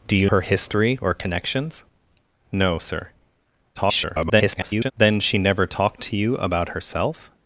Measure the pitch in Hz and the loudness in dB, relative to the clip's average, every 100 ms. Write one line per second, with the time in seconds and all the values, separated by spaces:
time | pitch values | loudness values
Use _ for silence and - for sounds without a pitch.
0 | - 101 98 98 - 98 - 104 113 127 | 0 2 4 2 2 0 0 0 0 0
1 | 92 - 98 87 - 131 135 - - _ | -4 -4 -4 -6 -4 -4 -6 -12 -20 _
2 | _ _ _ _ _ 98 95 82 - 80 | _ _ _ _ _ 0 0 0 -4 -8
3 | - _ _ _ _ _ _ - 98 - | -10 _ _ _ _ _ _ 0 0 0
4 | - - 82 107 104 - - 107 131 - | -2 -4 4 4 4 -2 -4 -2 -2 2
5 | 107 107 - 104 95 95 92 - 98 - | 2 4 0 2 2 2 0 0 -2 -2
6 | - 101 107 131 92 85 85 - - 82 | -6 -2 0 0 -2 -2 -2 -6 -6 -2
7 | 113 165 - _ | -4 -4 -20 _